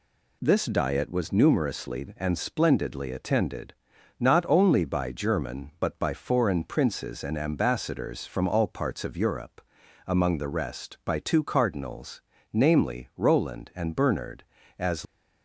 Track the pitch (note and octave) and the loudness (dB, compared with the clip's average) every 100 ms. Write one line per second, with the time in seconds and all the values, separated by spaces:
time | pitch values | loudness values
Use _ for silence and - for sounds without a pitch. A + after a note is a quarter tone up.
0 | _ _ _ _ B2 G#3+ - F#2 C2+ C#2 | _ _ _ _ 2 2 2 0 0 0
1 | - F2+ D#2+ G2 D3+ G#2+ D2+ - - B1 | 0 -2 0 4 4 4 0 -4 -6 -6
2 | F#2 - F#2 F2 - - E3 A#2+ C#2+ C2+ | -8 -4 -2 -2 -4 0 2 4 0 -4
3 | C2+ B1+ - C3+ D#2+ A#1+ A1+ _ _ _ | -6 -8 -2 0 0 -4 -12 _ _ _
4 | _ _ B2 D#3+ - D#3+ G3 A#2+ D2+ D2 | _ _ 2 2 4 4 6 4 2 -2
5 | B1+ B1 G#2 F2+ B1 C2 C#2+ _ F2 _ | -4 -4 -2 0 -2 -6 -10 _ -4 _
6 | D#2 D#2 - B2 A2 F2+ D#2+ - C3 - | -4 -4 -2 2 2 2 0 0 0 0
7 | A#1 A1+ C#2+ D2+ D2+ D2 A2+ B2 - - | -10 -8 -6 -4 -4 -2 -2 -2 -4 -6
8 | A1+ A#1 - - F#2 A2 G#2+ - D2 - | -8 -10 -8 -2 0 2 0 -2 -6 -4
9 | D#2 E2+ G#2+ C2+ A#1 - _ _ _ _ | -8 -2 -2 -2 -10 -18 _ _ _ _
10 | - F#2 F2+ D#2+ C#2+ D#2+ C2+ - - - | -2 2 2 2 -2 -4 -4 -8 -16 -10
11 | - D#2+ - D#3+ D3 C#3+ A2+ D2 C2 A1+ | -4 -4 2 0 2 0 0 -2 -8 -10
12 | - - _ _ _ - C#3+ E3 C#2 A#1+ | -14 -18 _ _ _ 2 4 4 2 -4
13 | B1 - A2+ D#3 D2+ A1+ - F2+ E2 D#2+ | -10 0 2 2 0 -8 -12 -4 -4 2
14 | C#3 E2 A1+ A1+ _ _ _ - F#2 E2 | 2 2 -4 -12 _ _ _ -4 -2 -2
15 | - _ _ _ | -8 _ _ _